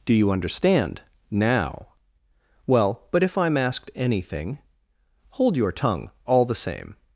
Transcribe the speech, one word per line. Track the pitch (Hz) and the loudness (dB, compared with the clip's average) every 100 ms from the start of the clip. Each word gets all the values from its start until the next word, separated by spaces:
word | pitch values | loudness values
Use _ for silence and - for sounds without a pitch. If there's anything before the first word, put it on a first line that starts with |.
Do | - | 2
you | 113 101 | 4 4
understand, | 95 90 - 180 180 85 - - _ _ | 0 -4 0 2 2 0 -8 -18 _ _
now?" | 101 107 123 76 - - _ _ _ _ _ _ _ | 0 2 2 -2 -8 -16 _ _ _ _ _ _ _
"Well, | - 123 101 110 _ | 0 2 2 -2 _
but | 175 | 0
if | 185 196 | 0 0
I'm | 170 | 0
asked | 143 127 123 - | 0 0 -4 -10
anything?" | - 123 104 - 76 82 143 _ _ _ _ _ _ _ - | -4 0 0 -2 -8 -8 -10 _ _ _ _ _ _ _ 0
"Hold | 254 | 0
your | 151 98 | 2 0
tongue | - 127 85 62 _ | 0 -2 -2 -8 _
all | - 127 | 0 2
the | 123 | 2
same!" | 113 - 58 50 - _ | -2 -6 -8 -14 -20 _